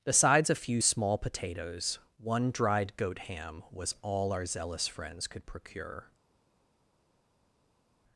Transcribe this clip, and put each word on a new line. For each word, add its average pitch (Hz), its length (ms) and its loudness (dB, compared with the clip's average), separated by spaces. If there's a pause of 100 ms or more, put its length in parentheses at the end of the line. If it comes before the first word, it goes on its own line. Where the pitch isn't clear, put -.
Besides 143 460 6
a 160 60 6
few 120 260 0
small 104 400 4
potatoes, 87 800 -6 (200)
one 117 340 0
dried 104 420 2
goat 92 240 -2
ham 80 540 -10
was 90 280 -6
all 98 320 0
our 92 140 -2
zealous 85 400 -4
friends 80 400 -8
could - 180 -12
procure. - 640 -12 (2000)